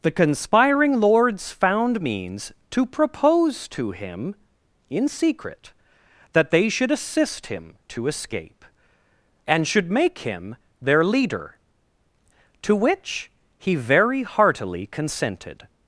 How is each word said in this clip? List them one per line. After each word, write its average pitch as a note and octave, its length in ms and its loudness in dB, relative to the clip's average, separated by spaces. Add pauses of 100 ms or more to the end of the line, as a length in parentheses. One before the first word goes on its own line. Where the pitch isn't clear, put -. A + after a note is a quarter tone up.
The E3 80 2
conspiring C4 880 4
Lords A3 520 2
found G#3+ 500 0
means G2+ 540 -6 (180)
to B3+ 160 0
propose D#4 800 2
to A2+ 220 -6
him, F#2+ 440 -8 (540)
in A3 200 -2
secret, - 640 -6 (580)
that D#3+ 200 2
they F#3+ 180 2
should B3+ 220 -2
assist - 560 -2
him E2 300 -10 (120)
to A#2 180 -6
escape, - 560 -8 (840)
and D#3 220 0
should F3+ 240 0
make D4+ 280 0
him G2 360 -8 (260)
their C#3+ 220 4
leader; F3+ 560 -2 (1000)
to G#3 160 2
which - 560 -2 (240)
he F#3 180 -2
very F3+ 480 2
heartily G#2+ 640 0
consented. A#2 800 -8 (200)